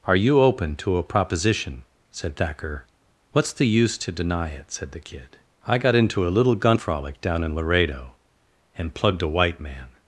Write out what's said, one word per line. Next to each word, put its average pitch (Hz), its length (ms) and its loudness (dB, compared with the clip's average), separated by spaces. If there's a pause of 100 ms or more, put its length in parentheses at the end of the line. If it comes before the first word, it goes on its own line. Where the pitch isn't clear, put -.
"Are 92 100 4
you 131 260 4
open 95 360 2
to 92 200 -2
a 85 60 -2
proposition?" 90 800 0 (260)
said - 300 -10
Thacker. 76 500 -6 (460)
"What's - 220 0
the 135 120 0
use 110 300 2
to - 160 -8
deny 85 360 -4
it?" 69 220 -12
said - 220 -10
the 82 80 -12
Kid. - 400 -18 (300)
"I 120 100 2
got 127 160 2
into 110 320 4
a 87 80 0
little 120 220 4
gun 113 220 4
frolic 73 420 -6
down 82 240 -2
in 78 100 -4
Laredo 80 600 0 (600)
and 82 160 -6
plugged 95 300 0
a 82 60 -2
white 87 320 0
man. 67 300 -12 (180)